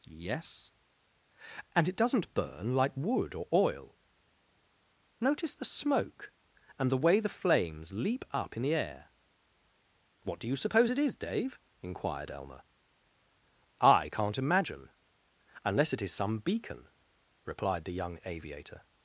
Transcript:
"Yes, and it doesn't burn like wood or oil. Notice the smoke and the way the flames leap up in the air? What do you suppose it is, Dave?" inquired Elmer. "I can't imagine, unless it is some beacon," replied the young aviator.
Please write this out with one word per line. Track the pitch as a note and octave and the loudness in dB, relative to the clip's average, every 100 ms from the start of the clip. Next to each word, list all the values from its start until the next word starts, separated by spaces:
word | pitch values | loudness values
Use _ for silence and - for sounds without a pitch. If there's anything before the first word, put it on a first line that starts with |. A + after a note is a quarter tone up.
"Yes, | - D#2+ F2 C#3+ - - - _ _ _ _ _ _ _ - - - | -16 -10 -4 -4 -4 -14 -20 _ _ _ _ _ _ _ -16 -16 0
and | F3+ D#3+ | 2 2
it | |
doesn't | - A#3 B3 - | 2 4 4 2
burn | - D2 C#2 G#2 | -2 -2 -4 0
like | C3 C3+ | 2 2
wood | - E3 B3 D2+ | 0 0 0 0
or | D#2+ F2 | -4 2
oil. | F3 F3 C#2 B1+ _ _ _ _ _ _ _ _ _ _ _ _ _ | 2 2 0 -12 _ _ _ _ _ _ _ _ _ _ _ _ _
Notice | B3 D4 D#4 | 0 0 -4
the | - | -6
smoke | - - D4 B3+ - - - _ _ _ - - | -8 -4 0 0 0 -8 -18 _ _ _ -20 -2
and | C3 | 2
the | C3 | 4
way | D#3+ G3+ | 4 4
the | G#3 | 2
flames | - F3+ C#3+ E2+ D#2 E2 | -2 4 4 2 -4 -8
leap | G2 E3+ B3+ - | -4 -2 -4 -4
up | C3 - A2+ | -4 -4 -2
in | |
the | C3 | -2
air? | D#3 E2 C2+ - _ _ _ _ _ _ _ _ _ _ _ | -2 -4 -8 -18 _ _ _ _ _ _ _ _ _ _ _
What | G2 E2+ | -8 -6
do | A2+ | -4
you | C3+ | -4
suppose | D3 A3 A#3+ | 2 4 4
it | B3 | 2
is, | D4 - | 0 -2
Dave?" | E2+ A2 B3+ - _ _ | -4 -2 -4 -8 _ _
inquired | F2+ F2 F#2 C#2+ C#2+ | -8 -4 -4 -4 -8
Elmer. | C#2 C#2 C2 _ _ _ _ _ _ _ _ _ _ _ _ | -10 -12 -16 _ _ _ _ _ _ _ _ _ _ _ _
"I | C3 G#2+ D#2 | 6 6 4
can't | - G#2 G#2+ | 0 0 0
imagine, | C3 F#3 F3+ C#2 C2 _ _ _ _ _ _ - | 2 2 0 -8 -14 _ _ _ _ _ _ -6
unless | G#2 G2+ D3+ | 0 2 2
it | A#2+ | 0
is | G2 | -2
some | - G2+ A2 | -2 0 0
beacon," | E3+ A3+ - B1 - _ _ _ _ _ | 0 -2 -4 -14 -16 _ _ _ _ _
replied | - D#2+ G2 F2 | -12 -2 0 0
the | D#2+ | -2
young | F2+ F2 E2+ F#2 | -4 -6 -6 -8
aviator. | E2 D#2 D2 - - _ _ | -8 -8 -12 -14 -18 _ _